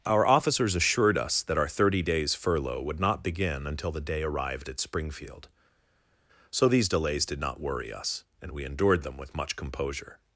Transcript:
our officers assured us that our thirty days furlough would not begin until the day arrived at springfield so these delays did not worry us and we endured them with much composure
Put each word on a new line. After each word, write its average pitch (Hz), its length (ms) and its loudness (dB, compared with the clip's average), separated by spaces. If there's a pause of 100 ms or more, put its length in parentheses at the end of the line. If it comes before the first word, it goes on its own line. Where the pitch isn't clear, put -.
our 107 220 4
officers 127 480 4
assured 104 420 4
us - 280 -2
that 78 160 0
our 73 80 2
thirty 98 340 2
days 80 320 0
furlough 65 480 0
would 76 180 -4
not 98 240 0
begin 82 440 -2
until 78 240 -4
the 76 100 -6
day 78 220 -2
arrived 67 440 -4
at 65 120 -8
springfield - 680 -6 (1040)
so - 160 4
these 120 200 4
delays 78 380 0
did 71 140 -8
not 71 200 -4
worry 64 320 -4
us - 320 -8 (160)
and - 120 -12
we 69 120 -8
endured 80 380 4
them 65 160 -8
with 69 160 -12
much - 220 -4
composure 69 640 -6 (160)